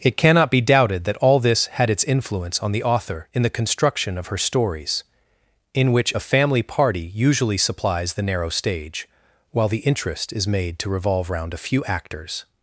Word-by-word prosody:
It 130 - +2
cannot 160 -2 +6
be 130 -1 +4
doubted 115 -8 +4
that 105 +3 -3
all 135 +2 +5
this 115 -2 +3
had 120 -3 0
its 105 - +3
influence 105 -10 -2
on 105 - -4
the 110 +3 -2
author 115 -9 -2
in 125 - 0
the 120 - +1
construction 115 -3 0
of 90 0 -8
her 100 - -6
stories, 95 - -1 0.7
in 130 -1 +3
which 120 -1 +3
a - - -4
family 135 -3 +2
party 105 - -1
usually 125 -2 +1
supplies 90 -2 0
the 105 - -5
narrow 90 -4 -2
stage, 80 -2 -4 0.4
while 110 -2 +1
the 110 +1 -2
interest 140 +3 -2
is 105 -3 -2
made 90 -4 -3
to 100 - -4
revolve 95 -1 -2
round 85 -2 -6
a - - -7
few 130 - -2
actors. 95 -4 -7
105 Hz, 190 wpm, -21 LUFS, 90-130 Hz, 0.7 s, cannot